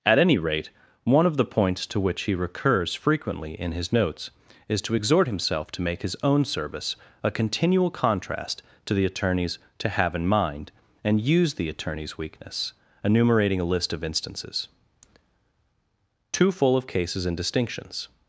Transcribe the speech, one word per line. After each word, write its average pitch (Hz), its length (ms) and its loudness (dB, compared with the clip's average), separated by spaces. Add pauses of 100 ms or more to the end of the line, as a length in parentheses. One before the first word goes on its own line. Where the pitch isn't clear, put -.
At 113 140 6
any 165 180 6
rate, 80 340 -2 (320)
one 151 240 6
of 156 100 0
the 131 80 4
points 92 420 0
to - 120 -4
which 92 240 -2
he 101 120 0
recurs 90 600 -2
frequently 85 640 -4
in 87 120 -4
his 85 220 -4
notes 101 380 0 (360)
is 107 160 -2
to 113 120 -2
exhort 127 320 2
himself 90 460 -4
to - 100 -6
make 87 200 -2
his 92 200 -4
own 139 220 2
service 76 520 -6 (280)
a 110 60 2
continual 175 600 0
contrast 92 720 -2 (240)
to - 80 0
the 98 120 4
Attorney's 92 520 0 (200)
"to 110 120 -2
have 87 260 0
in 85 100 -2
mind 82 460 0 (320)
and 107 160 4
use 156 340 2
the 85 140 -4
Attorney's 78 480 -8
weakness," - 560 -8 (320)
enumerating 107 560 4
a 87 100 0
list 90 220 -2
of 80 100 -6
instances: - 680 -8 (1600)
"Too 185 180 4
full 131 280 2
of 131 80 -4
cases 90 400 -2
and 87 100 0
distinctions. - 720 -4 (200)